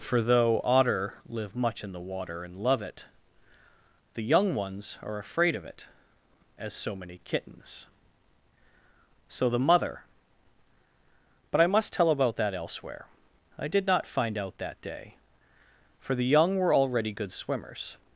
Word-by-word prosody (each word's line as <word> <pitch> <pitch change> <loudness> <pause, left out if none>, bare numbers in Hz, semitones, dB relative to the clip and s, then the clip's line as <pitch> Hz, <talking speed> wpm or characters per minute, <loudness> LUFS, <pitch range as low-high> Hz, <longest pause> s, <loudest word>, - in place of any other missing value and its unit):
For, 125 -3 +1
though 120 -1 +4
otter 125 -6 +3 0.2
live 110 -2 -6
much 120 -3 -1
in 100 -2 -8
the 90 - -9
water 90 -1 -7
and 90 +1 -13
love 130 +6 +2
it, - - -10 1.1
the 115 - -4
young 170 - +4
ones 100 0 -5
are 105 0 -6
afraid 165 +10 +2
of - - -7
it - - -14 0.7
as - - -6
so 105 - -2
many 90 -1 -13
kittens. - - -6 1.4
So 125 - +1
the 120 0 +1
mother 170 +7 +4 1.5
But - - +5
I 170 - +8
must 210 +3 +3
tell 170 -3 +4
about 135 -6 +3
that 105 -2 0
elsewhere. 90 - -8 0.5
I - - -3
did 195 +5 +1
not 185 -2 +3
find 110 -3 -1
out 95 -2 -5
that - - -8
day; - - -10 0.9
for 135 - -2
the 125 0 0
young 155 +8 +5
were 185 -2 +3
already 120 -5 +2
good 105 -2 -6
swimmers. - - -6
120 Hz, 150 wpm, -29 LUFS, 100-150 Hz, 1.5 s, I